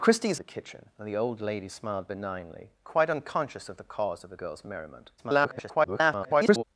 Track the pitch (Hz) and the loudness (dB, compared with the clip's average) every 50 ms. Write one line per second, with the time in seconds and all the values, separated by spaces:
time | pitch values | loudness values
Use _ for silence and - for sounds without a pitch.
0 | - 220 226 233 - 220 170 - - - - 110 - - - - - - _ - | 6 6 4 6 2 -2 -2 -2 -6 -10 -12 -12 -12 -12 -20 -20 -20 -20 _ -12
1 | 107 107 101 104 113 123 117 107 107 104 107 104 95 98 - - - 110 101 98 | -8 -4 -2 0 0 -2 -2 -4 -4 -4 -4 -4 -6 -10 -12 -10 -6 -4 -4 -4
2 | 92 - 101 98 101 98 92 92 87 85 80 - 92 101 _ _ _ - - 165 | -4 -6 -8 -6 -6 -6 -8 -8 -10 -12 -16 -16 -18 -20 _ _ _ -2 2 2
3 | 160 160 156 143 - - - 170 151 123 - 101 - - 95 - 104 _ - - | 2 2 0 -4 -4 -4 -4 -4 -4 -4 -8 -14 -14 -14 -14 -16 -16 _ -4 -4
4 | 107 98 85 85 - 87 95 87 90 85 76 - - 104 101 85 78 76 67 60 | -4 -4 -4 -8 -12 -18 -14 -10 -8 -8 -8 -10 -12 -10 -10 -10 -10 -12 -16 -20
5 | - - _ _ - 117 139 143 143 143 - - - 101 - 160 151 - 101 - | -20 -20 _ _ -4 2 4 4 4 2 0 -10 -12 -4 2 2 2 2 2 2
6 | 160 156 151 101 - - 156 147 - - 208 226 233 _ _ | 2 2 4 0 -2 4 4 4 6 6 6 4 4 _ _